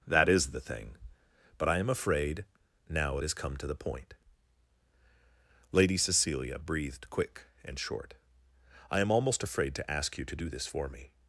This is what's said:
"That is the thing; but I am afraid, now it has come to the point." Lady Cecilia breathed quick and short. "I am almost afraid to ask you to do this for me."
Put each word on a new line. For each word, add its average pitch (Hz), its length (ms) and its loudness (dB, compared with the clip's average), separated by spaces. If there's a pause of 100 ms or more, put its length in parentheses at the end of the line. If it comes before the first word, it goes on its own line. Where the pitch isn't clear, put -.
"That 78 220 6
is 90 240 6
the - 80 -8
thing; 53 380 -10 (600)
but 78 120 4
I 85 80 4
am 101 120 2
afraid, 78 560 0 (440)
now 76 280 0
it 71 60 -2
has 76 120 -2
come 69 240 -6
to 71 100 -8
the 73 80 -4
point." - 400 -8 (1600)
Lady 92 260 6
Cecilia 67 600 0
breathed 76 540 -4
quick - 340 -4 (180)
and 64 160 -10
short. - 360 -8 (720)
"I 98 120 0
am 101 100 2
almost 120 320 2
afraid 71 320 -2
to - 160 -6
ask 73 260 -4
you 69 80 -6
to - 100 -8
do 82 160 -4
this 67 180 -8
for 71 240 -4
me." 65 260 -16 (140)